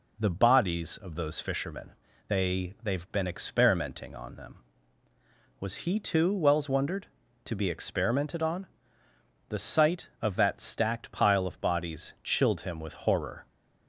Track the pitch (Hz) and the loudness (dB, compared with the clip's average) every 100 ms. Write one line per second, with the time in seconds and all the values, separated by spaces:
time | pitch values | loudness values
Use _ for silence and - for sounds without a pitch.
0 | _ - 107 85 120 131 92 85 82 - | _ -2 -2 4 6 6 4 -2 -4 -6
1 | 92 80 78 - - 87 - 73 - _ | -6 -4 -2 -4 -4 -4 -6 -10 -12 _
2 | _ _ _ 98 92 92 90 - 107 92 | _ _ _ 0 2 0 -4 -6 -4 -4
3 | - 101 92 85 - - 120 90 73 - | -2 -2 -2 -2 -2 4 4 4 -2 -8
4 | 69 67 62 - 60 - _ _ _ _ | -12 -12 -12 -14 -16 -18 _ _ _ _
5 | _ _ _ _ _ _ 98 - - 208 | _ _ _ _ _ _ -4 -2 -2 -2
6 | - 160 175 202 147 147 143 135 143 196 | 0 2 2 4 4 2 2 0 0 -4
7 | - _ _ _ - 104 95 80 - 95 | -10 _ _ _ -6 -2 0 0 -2 0
8 | 95 127 147 160 160 180 196 _ _ _ | 0 0 -2 -2 -2 -4 -10 _ _ _
9 | _ _ _ _ _ 104 - - 156 175 | _ _ _ _ _ 0 2 4 2 2
10 | - _ 107 95 101 - - - 110 117 | -10 _ -2 2 0 2 -4 0 0 -2
11 | - - 107 98 92 - 92 87 85 78 | -8 2 4 4 0 -2 0 0 -2 -6
12 | - - - - 127 95 95 80 78 - | -8 -8 -2 2 2 2 -4 -6 -8 -2
13 | - 92 71 - - _ _ _ | 0 0 -2 -10 -20 _ _ _